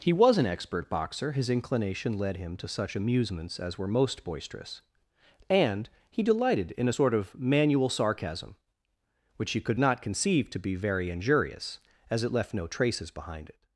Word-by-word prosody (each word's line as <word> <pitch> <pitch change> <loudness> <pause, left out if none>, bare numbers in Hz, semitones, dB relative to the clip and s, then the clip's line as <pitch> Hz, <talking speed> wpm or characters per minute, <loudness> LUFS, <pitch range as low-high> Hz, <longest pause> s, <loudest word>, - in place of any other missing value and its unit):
He 175 - +4
was 240 +6 +8
an 135 -7 +4
expert 90 -2 -5
boxer: 145 +4 -3
his 135 -3 -1
inclination 120 -3 -1
led 100 -2 -3
him 90 -1 -9
to - - -10
such - - -4
amusements 100 -6 -1
as 90 0 -6
were 95 - -5
most 125 +5 +1
boisterous; - - -9 0.7
and 130 - +3 0.2
he 225 - -1
delighted 230 +2 +2
in 125 - -1
a 120 - +2
sort 130 0 +3
of 105 -4 -1
manual 140 0 +4
sarcasm, 105 -9 -2 0.8
which - - -3
he - - -1
could - - -2
not 130 -2 +3
conceive 135 - +1
to - - -5
be 95 -3 -3
very 95 -2 -1
injurious, 85 0 0 0.3
as 115 0 0
it 120 - -1
left 120 -4 -1
no 85 - -4
traces 115 -4 -1
behind 80 -1 -12
it. - - -22
115 Hz, 180 wpm, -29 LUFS, 95-135 Hz, 0.8 s, was